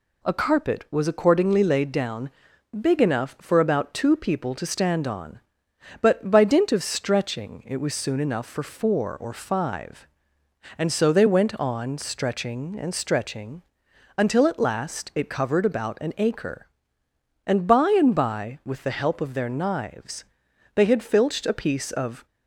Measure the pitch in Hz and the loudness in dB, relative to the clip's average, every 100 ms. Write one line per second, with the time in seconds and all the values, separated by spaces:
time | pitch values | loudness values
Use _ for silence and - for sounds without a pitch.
0 | _ _ - 180 - 302 - 107 - 147 | _ _ -6 -4 0 0 0 -6 -4 -2
1 | 151 160 175 170 185 196 196 139 143 139 | -2 2 4 4 4 4 4 2 0 -2
2 | 120 113 135 _ _ _ _ 208 320 330 | -4 -6 -8 _ _ _ _ -2 0 4
3 | 208 131 131 - - 170 156 143 - - | 4 2 -2 -10 2 2 4 0 -2 -2
4 | 277 311 - 143 127 131 175 - 185 165 | 2 2 0 -2 -4 -6 -8 -2 0 0
5 | 131 98 78 - _ _ _ _ - - | -2 -6 -10 -18 _ _ _ _ -20 2
6 | 220 - 190 214 208 294 415 202 - - | 2 2 4 4 6 4 4 0 -2 -6
7 | - 202 - - 101 87 - 131 147 - | 0 0 0 -10 -10 -14 -8 -6 -4 -4
8 | - 135 147 117 - - 147 - 220 185 | -4 -2 -2 -4 -6 -10 -10 -4 -2 0
9 | 101 - 117 - - 190 160 90 50 - | -2 -6 -10 -12 -4 -2 -2 -6 -10 -20
10 | _ _ _ _ _ _ - - 165 - | _ _ _ _ _ _ -20 -4 -4 2
11 | 156 165 214 185 214 - 135 117 120 143 | 4 6 6 4 2 0 -4 -2 -6 -6
12 | - - 131 - 123 120 151 208 165 175 | -8 -4 -4 -4 -8 -8 -10 -8 -6 -6
13 | - 143 - 117 104 160 _ _ _ _ | -2 -2 -2 -12 -14 -16 _ _ _ _
14 | _ - 208 233 302 339 139 113 151 - | _ 0 2 4 4 2 -2 0 -6 -10
15 | - 156 139 - 131 160 196 113 110 - | -6 -6 -4 -4 0 2 0 -2 -6 -6
16 | 156 - 220 226 87 - _ _ _ _ | -8 -2 -2 -2 -12 -12 _ _ _ _
17 | _ _ _ _ - 196 180 240 330 415 | _ _ _ _ 0 0 4 4 6 4
18 | 277 175 123 107 104 139 - 131 135 - | 4 4 0 -2 -8 -10 -10 -6 -6 -2
19 | 143 170 143 131 120 131 190 175 104 - | -4 -2 -6 -4 -4 -4 -4 -4 -6 -12
20 | - - - _ _ _ _ - 208 240 | -16 -16 -16 _ _ _ _ 2 4 4
21 | - 208 269 - - - 160 139 - - | 4 2 2 0 -4 -2 -2 -2 -4 -6
22 | 123 120 _ _ | -6 -10 _ _